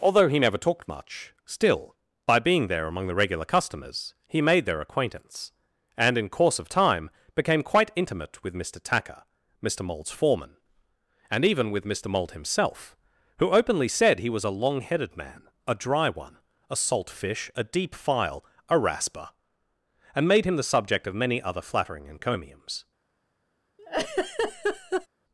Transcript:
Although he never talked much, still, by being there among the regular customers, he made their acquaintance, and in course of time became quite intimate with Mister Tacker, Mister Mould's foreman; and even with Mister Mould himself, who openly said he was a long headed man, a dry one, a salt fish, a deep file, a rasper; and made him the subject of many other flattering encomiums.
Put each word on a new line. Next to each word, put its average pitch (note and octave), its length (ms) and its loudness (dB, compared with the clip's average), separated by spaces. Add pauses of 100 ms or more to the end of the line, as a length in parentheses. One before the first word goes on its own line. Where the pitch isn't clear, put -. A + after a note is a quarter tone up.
Although F#3+ 280 6
he D3 100 2
never A2 180 4
talked - 300 -2
much, - 460 -14 (120)
still, - 500 0 (300)
by A#2+ 140 6
being D3+ 280 2
there E2 200 0
among F2 180 -4
the F2+ 100 -2
regular F#2 300 0
customers, - 720 -4 (120)
he D#3+ 140 0
made D#3+ 240 4
their E2 160 -2
acquaintance, - 720 -8 (440)
and A#2+ 220 4
in A2 100 0
course E3+ 300 2
of - 100 -10
time G#2 440 2 (240)
became D#3 260 2
quite G#3+ 340 4
intimate F#2+ 480 -6
with F2+ 120 -6
Mister - 240 -8
Tacker, - 440 -4 (380)
Mister G#2 220 -4
Mould's F2 260 -6
foreman; G#2 480 0 (720)
and A#2+ 160 0
even C#3+ 240 2
with G2+ 160 -2
Mister G2+ 240 -4
Mould F#2+ 220 -2
himself, - 680 -4 (400)
who F#3 140 2
openly F#3+ 360 4
said F#3+ 300 4
he A#2 160 -2
was G#2+ 100 -2
a G2 140 -2
long C3+ 240 0
headed D3+ 340 -4
man, - 280 -14 (240)
a B2 80 0
dry C#3 340 0
one, D2 280 -10 (300)
a C3+ 80 -8
salt - 360 -2
fish, - 440 -6
a B2+ 80 -4
deep F3 300 -4
file, G#2+ 500 -2 (260)
a E3 100 6
rasper; D2+ 500 -2 (840)
and D3 120 2
made G3+ 180 4
him F#3 100 0
the C#3 160 -2
subject G#2 340 0
of F#2+ 80 -4
many A#2+ 260 0
other F2+ 220 -6
flattering D#2+ 460 -4
encomiums. D2+ 800 -8 (2500)